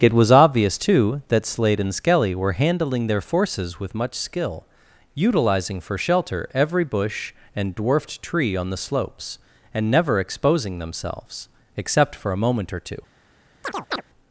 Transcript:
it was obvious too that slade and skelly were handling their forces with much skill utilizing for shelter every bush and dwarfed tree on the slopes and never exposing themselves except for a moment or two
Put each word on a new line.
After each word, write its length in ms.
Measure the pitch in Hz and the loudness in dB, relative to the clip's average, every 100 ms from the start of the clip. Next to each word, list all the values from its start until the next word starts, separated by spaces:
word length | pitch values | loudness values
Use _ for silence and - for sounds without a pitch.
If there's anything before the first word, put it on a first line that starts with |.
it 120 | 117 | 6
was 180 | 117 110 | 6 8
obvious 480 | 131 156 127 101 - | 8 8 6 2 0
too 420 | - 180 104 143 - | 2 4 4 0 0
that 180 | 113 | 0
slade 340 | - - 110 104 | 0 0 2 2
and 140 | 98 | 0
skelly 400 | - - 175 104 | -2 2 2 2
were 200 | 90 95 | 0 -2
handling 520 | 87 151 175 151 123 | 0 0 0 -2 -2
their 160 | 113 104 | 0 -2
forces 580 | - 170 202 - 87 87 | 0 -2 0 -4 -6 -6
with 140 | 98 | -8
much 220 | 110 123 | -4 -6
skill 500 | - - 180 139 80 - _ _ _ _ | -6 -8 -6 -6 -6 -14 _ _ _ _
utilizing 680 | - 208 208 113 98 90 95 | -2 2 2 2 2 -2 -8
for 160 | - | -6
shelter 540 | 95 - 180 - 87 - | -6 0 0 0 -6 -4
every 280 | 131 151 180 | -2 0 0
bush 500 | 160 104 104 - - - - | 0 0 -2 -4 -12 -16 -10
and 200 | - 98 | -4 -4
dwarfed 440 | 90 110 143 - - | -2 0 0 -2 -16
tree 320 | - 170 120 | -6 -2 0
on 160 | 92 90 | -2 -4
the 60 | 92 | -6
slopes 600 | - 139 95 - - - _ _ _ | -4 -4 -4 -8 -16 -16 _ _ _
and 160 | 110 110 | -4 2
never 280 | 135 160 104 | 2 2 -2
exposing 600 | 92 - 143 165 107 90 | -2 -2 0 0 -2 -8
themselves 720 | 82 80 87 - - - - _ _ - | -8 -8 -8 -10 -12 -18 -18 _ _ -10
except 380 | - - 143 | -2 2 0
for 160 | - 104 | 0 -4
a 120 | 92 | -2
moment 300 | 117 123 95 | 0 -2 -4
or 60 | 92 | -8
two 180 | - - - _ _ _ _ _ 554 - - 466 - _ _ | -10 -14 -14 _ _ _ _ _ -10 -10 -8 -10 -10 _ _